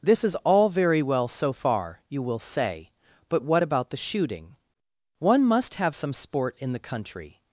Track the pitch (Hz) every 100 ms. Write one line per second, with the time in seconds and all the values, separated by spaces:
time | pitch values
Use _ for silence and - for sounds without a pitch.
0 | 151 226 220 165 160 196 214 180 175 160
1 | 135 131 120 - 143 127 135 107 85 -
2 | _ 139 123 117 - - 117 80 82 _
3 | _ _ _ 165 135 165 165 139 123 135
4 | - 214 156 90 80 - _ _ _ _
5 | _ _ 170 269 254 226 - - 175 143
6 | 143 135 - 143 127 - 131 123 - 113
7 | - 90 76 _ _